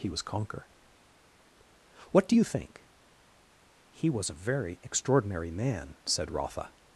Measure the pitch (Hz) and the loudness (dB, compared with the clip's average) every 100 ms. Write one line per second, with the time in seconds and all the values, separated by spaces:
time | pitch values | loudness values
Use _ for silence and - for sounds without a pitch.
0 | 98 87 - 101 104 - - - - - | -4 -4 -4 -4 -4 -10 -16 -20 -20 -20
1 | - - - - - - - - - - | -20 -20 -20 -20 -20 -20 -20 -20 -20 -20
2 | - 180 - 233 202 120 - - - - | 4 4 6 4 4 0 -6 -18 -20 -20
3 | - - - - - - - - - - | -20 -20 -20 -20 -20 -20 -20 -20 -20 -2
4 | 160 117 92 78 98 139 90 87 - - | 0 0 -4 -4 -2 -2 -4 -8 -6 -4
5 | - 135 101 90 82 87 131 95 69 78 | 4 4 4 -4 -4 -2 -2 -2 -8 -10
6 | - - 78 76 69 - - - - | -4 -2 -2 -2 -4 -6 -10 -14 -20